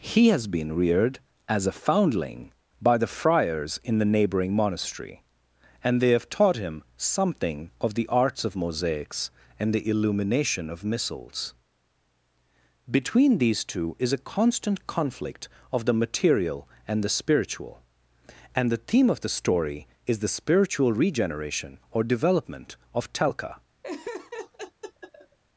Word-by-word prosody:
He 230 +1 +6
has 140 - +2
been 80 -4 -3
reared, 90 +9 +2 0.3
as 105 -3 0
a - - +2
foundling, 120 - 0 0.3
by 120 0 +5
the 115 - +1
friars 80 - +1
in 115 -2 0
the 105 -1 +3
neighboring 95 -3 +2
monastery, 105 -4 -2 0.6
and 125 0 +2
they 125 - +5
have 120 -1 +3
taught 205 -3 +4
him 80 -8 -7
something 85 - -1
of 115 -2 -1
the 115 +1 -2
arts 130 +2 +2
of 110 -4 -4
mosaics 85 -4 -3 0.3
and 110 +1 0
the 110 - -2
illumination 105 - 0
of 85 +4 -11
missals. 110 - -4 1.4
Between 230 - +4
these 115 - +2
two 85 -3 -5
is 125 0 0
a 140 - -2
constant 215 -2 0
conflict 150 -7 -5 0.2
of 120 -3 -2
the 120 - +3
material 115 -10 +1 0.2
and 105 0 -1
the 100 0 +1
spiritual, 65 - -1 0.7
and 125 -2 +2
the 115 -1 -1
theme 245 - +4
of - - -1
the - - -4
story 75 -3 -1 0.2
is 120 - +1
the 105 -1 -2
spiritual 155 - +3
regeneration 75 - -1
or 115 - +1
development 125 +10 -1 0.2
of - - -4
Telka. - - -2
110 Hz, 135 wpm, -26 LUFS, 90-130 Hz, 1.4 s, He